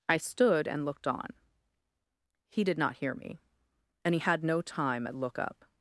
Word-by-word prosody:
I 165 - +6
stood 160 -1 +4
and 145 0 -2
looked 145 0 -5
on. - - -1 1.2
He 215 - +1
did 185 -5 +1
not 150 -5 +1
hear 135 -1 -2
me, - - -12 0.7
and 170 0 +3
he 165 - +3
had 165 -1 +2
no 160 +1 +2
time 130 -8 -2
at 120 - -7
look 130 -2 -5
up. - - -5
155 Hz, 185 wpm, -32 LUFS, 135-170 Hz, 1.2 s, I